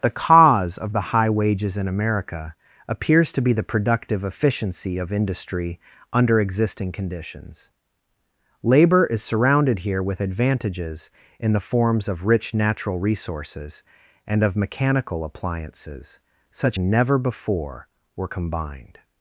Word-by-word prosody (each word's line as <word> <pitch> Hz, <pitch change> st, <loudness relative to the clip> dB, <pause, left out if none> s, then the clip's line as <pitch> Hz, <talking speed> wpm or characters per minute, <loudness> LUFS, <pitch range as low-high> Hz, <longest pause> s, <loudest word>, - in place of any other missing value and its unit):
The 120 Hz, -, +3 dB
cause 125 Hz, -, +6 dB
of 105 Hz, -1 st, -7 dB
the 100 Hz, -2 st, -3 dB
high 110 Hz, -1 st, +4 dB
wages 105 Hz, -2 st, 0 dB
in 100 Hz, -1 st, -3 dB
America 95 Hz, -6 st, -4 dB, 0.3 s
appears 160 Hz, 0 st, +3 dB
to 135 Hz, -, -1 dB
be 125 Hz, -1 st, +3 dB
the 110 Hz, -1 st, -4 dB
productive 110 Hz, -2 st, -1 dB
efficiency 100 Hz, -4 st, -2 dB
of 90 Hz, +2 st, -6 dB
industry 90 Hz, -4 st, -4 dB, 0.3 s
under 115 Hz, -2 st, +4 dB
existing 100 Hz, -1 st, -2 dB
conditions. 90 Hz, -4 st, -10 dB, 0.9 s
Labor 165 Hz, +9 st, +6 dB
is 110 Hz, -2 st, -2 dB
surrounded 130 Hz, +1 st, +3 dB
here 95 Hz, 0 st, -3 dB
with 95 Hz, 0 st, -4 dB
advantages 95 Hz, -6 st, -3 dB, 0.3 s
in 110 Hz, -1 st, 0 dB
the 105 Hz, -, +2 dB
forms 115 Hz, +1 st, 0 dB
of 95 Hz, -2 st, -5 dB
rich 115 Hz, 0 st, +2 dB
natural 105 Hz, -3 st, -1 dB
resources 80 Hz, -7 st, -5 dB, 0.4 s
and 105 Hz, 0 st, 0 dB
of 105 Hz, -3 st, +1 dB
mechanical 110 Hz, -3 st, -1 dB
appliances 80 Hz, 0 st, -8 dB, 0.3 s
such -, -, -1 dB
never 120 Hz, +9 st, +2 dB
before 90 Hz, -, -5 dB, 0.3 s
were 95 Hz, 0 st, -6 dB
combined. 80 Hz, -8 st, -8 dB
105 Hz, 130 wpm, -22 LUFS, 90-115 Hz, 0.9 s, cause